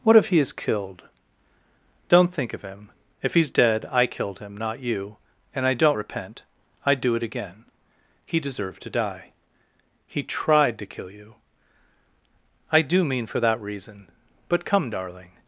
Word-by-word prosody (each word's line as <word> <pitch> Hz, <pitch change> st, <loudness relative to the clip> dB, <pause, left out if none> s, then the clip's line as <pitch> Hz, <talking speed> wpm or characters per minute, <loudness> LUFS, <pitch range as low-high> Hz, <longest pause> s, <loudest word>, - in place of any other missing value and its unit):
What 225 Hz, -1 st, +7 dB
if 220 Hz, -, +9 dB
he 175 Hz, -4 st, +5 dB
is 140 Hz, -, +2 dB
killed?" 95 Hz, -3 st, -4 dB, 1.0 s
"Don't 175 Hz, 0 st, +7 dB
think 135 Hz, -9 st, -3 dB
of -, -, -8 dB
him. 100 Hz, +1 st, -13 dB, 0.3 s
If -, -, -2 dB
he's 165 Hz, -5 st, +4 dB
dead, 110 Hz, -2 st, +4 dB
I 125 Hz, 0 st, +4 dB
killed 100 Hz, -5 st, -6 dB
him, 100 Hz, -1 st, -12 dB
not 110 Hz, +2 st, -4 dB
you, 105 Hz, -5 st, -4 dB, 0.4 s
and 130 Hz, -1 st, -2 dB
I 130 Hz, -, +4 dB
don't 145 Hz, +4 st, +4 dB
repent. 105 Hz, -, -8 dB, 0.4 s
I'd 140 Hz, -2 st, +4 dB
do 125 Hz, -2 st, +1 dB
it 115 Hz, -, -2 dB
again. 105 Hz, -2 st, -7 dB, 0.6 s
He 165 Hz, -, 0 dB
deserved 120 Hz, -, -5 dB
to -, -, -10 dB
die." -, -, -4 dB, 0.7 s
"He -, -, -4 dB
tried 150 Hz, -8 st, +3 dB
to 105 Hz, -, -8 dB
kill 95 Hz, -, -11 dB
you!" 105 Hz, +2 st, -18 dB, 1.4 s
"I 155 Hz, 0 st, +7 dB
do 180 Hz, +5 st, +2 dB
mean 130 Hz, -5 st, -2 dB
for -, -, -3 dB
that 115 Hz, -1 st, +2 dB
reason. 100 Hz, -2 st, -10 dB, 0.4 s
But 175 Hz, 0 st, +1 dB
come, 200 Hz, -10 st, +1 dB
darling. 90 Hz, -3 st, -8 dB
115 Hz, 165 wpm, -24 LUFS, 100-145 Hz, 1.4 s, if